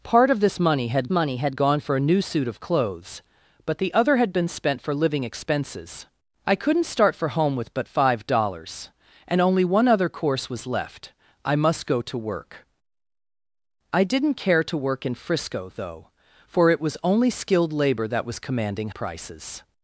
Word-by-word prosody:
Part 245 +3 +6
of 270 - +2
this 205 -3 +2
money 155 -8 +2
had 130 +1 -1
money 160 -8 +1
had 135 +1 -3
gone 145 +1 +3
for 140 -1 -2
a 135 +1 0
new 180 +5 +4
suit 150 -8 -2
of 115 - -8
clothes, - - -3 0.4
but 160 -1 -3
the 185 -2 -1
other 255 +6 +5
had 245 -6 +2
been 180 -2 0
spent 145 -6 -2
for 150 - -4
living 150 -2 0
expenses. 145 +3 -5 0.4
I 195 - +4
couldn't 320 - +1
start 210 -9 +3
for 165 - -3
home 150 -3 0
with 120 -2 -7
but 130 - -3
five 125 -7 +1
dollars, 95 -8 -2 0.4
and 180 +1 +2
only 185 0 +4
one 210 +7 +4
other 205 -7 +4
course 135 -6 -2
was 120 -1 -8
left 125 - -6 0.3
I 140 +1 +1
must 155 +2 +1
go 120 - 0
to 125 - -7
work. 110 -2 -9 1.3
I 180 +4 +4
didn't 270 +8 +1
care 180 -8 +2
to 165 - -4
work 135 -1 -3
in 125 - -2
'Frisco, 120 - -5
though, 80 -2 -10 0.4
for 170 -2 +4
it 165 - +3
was 155 -1 -3
only 220 +8 +4
skilled 170 -7 0
labor 135 -7 +1
that 115 -1 -2
was 120 - -7
commanding 110 -4 -4
prices. 95 - -10
150 Hz, 190 wpm, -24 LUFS, 130-185 Hz, 1.3 s, Part